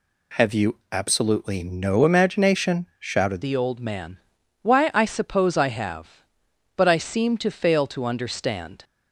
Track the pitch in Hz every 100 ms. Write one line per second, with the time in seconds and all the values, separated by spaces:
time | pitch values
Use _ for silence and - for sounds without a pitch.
0 | _ _ _ - 113 107 104 - _ 95
1 | 95 - 110 107 - 95 87 92 98 101
2 | 151 180 190 202 196 196 - 175 175 _
3 | - 202 98 95 139 135 127 123 120 98
4 | 85 92 _ _ _ _ 208 262 311 208
5 | 220 - 202 202 185 170 135 110 101 80
6 | 80 _ _ _ _ _ _ - 185 165
7 | - 226 233 233 214 - 175 156 139 139
8 | 120 120 123 - 131 98 82 95 - _
9 | _